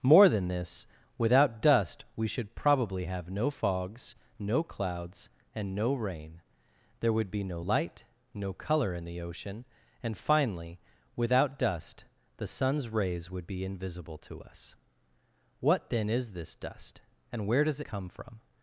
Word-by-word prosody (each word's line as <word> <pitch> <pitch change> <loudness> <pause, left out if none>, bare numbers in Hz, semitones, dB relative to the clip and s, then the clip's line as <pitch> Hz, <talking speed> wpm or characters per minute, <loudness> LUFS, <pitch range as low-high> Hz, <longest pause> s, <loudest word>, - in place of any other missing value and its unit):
More 165 +9 +11
than 95 - +1
this, 90 -1 -3 0.3
without 120 -1 +5
dust 125 - +5
we 110 0 0
should 110 0 -4
probably 115 -11 +2
have 90 -1 -5
no 105 +9 0
fogs, 100 -1 -2 0.2
no 110 +10 +1
clouds, 90 - -5 0.2
and 100 -3 -4
no 115 +6 +2
rain, 85 - -5 0.6
there 115 -1 +3
would 110 -3 +1
be 105 +1 -2
no 90 -3 -5
light, 85 - 0 0.3
no 100 -2 -4
colour 135 - +1
in 85 - -6
the 85 +1 -7
ocean; 95 +7 -7 0.4
and 115 -3 -3
finally, 95 - +1 0.4
without 130 +3 +3
dust, 85 -4 -1 0.3
the - - -4
sun's 135 -1 +2
rays 90 -6 -1
would 90 -2 -7
be 95 -1 -4
invisible 90 -4 -6
to - - -12
us. - - -10 0.8
What - - +3
then 110 -3 +1
is 120 -1 0
this 85 -3 -3
dust, - - -8 0.3
and 105 -3 -3
where 135 +6 +5
does 150 -1 0
come 100 -7 -6
from 115 +3 -14
100 Hz, 155 wpm, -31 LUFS, 90-120 Hz, 0.8 s, More